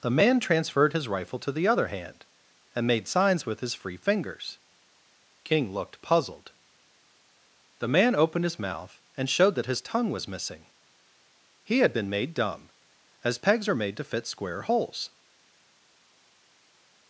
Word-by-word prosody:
The 120 - -1
man 230 - +6
transferred 160 - +3
his 160 -5 -1
rifle 95 +2 -4
to 140 - -4
the 160 +7 0
other 230 +2 +4
hand 90 -4 -10 0.5
and 120 -1 0
made 115 -4 +2
signs 185 -4 +3
with 110 -2 -5
his 125 -1 -3
free 90 -1 -10
fingers. 200 - -2 0.9
King 150 -10 +1
looked 100 - -8
puzzled. 165 -5 0 1.3
The 120 - -3
man 190 - +5
opened 160 +3 +3
his 170 -1 -2
mouth 95 -2 -7
and 130 0 -3
showed 185 +7 +5
that 120 - -2
his 130 -1 -2
tongue 230 0 -1
was - - -5
missing. - - -8 1.0
He 240 +5 +2
had - - +5
been 105 -4 -2
made 105 +11 -2
dumb, 115 -7 -3 0.5
as 120 0 0
pegs 205 - +2
are 200 - +3
made 105 -2 -3
to - - -6
fit - - -5
square - - -6
holes. - - -1
140 Hz, 155 wpm, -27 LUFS, 115-185 Hz, 1.3 s, man